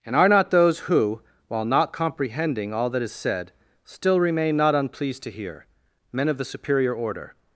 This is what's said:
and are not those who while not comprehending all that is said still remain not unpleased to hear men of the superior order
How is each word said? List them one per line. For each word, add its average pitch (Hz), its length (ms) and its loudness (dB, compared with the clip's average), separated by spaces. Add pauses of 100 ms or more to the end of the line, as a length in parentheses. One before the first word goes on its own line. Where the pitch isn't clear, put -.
and 117 120 -6
are 175 140 6
not 196 200 4
those 170 380 4
who 113 340 2 (260)
while 110 180 -4
not 139 280 2
comprehending 135 800 -4
all 117 160 -2
that 120 140 -2
is 110 80 -6
said 92 400 -6 (340)
still 185 340 0
remain 160 380 0
not 151 160 4
unpleased 139 500 -4
to 117 80 -10
hear 92 360 -10 (440)
men 135 160 -2
of 143 120 -2
the 131 60 -4
superior 135 480 0
order 104 420 -6 (200)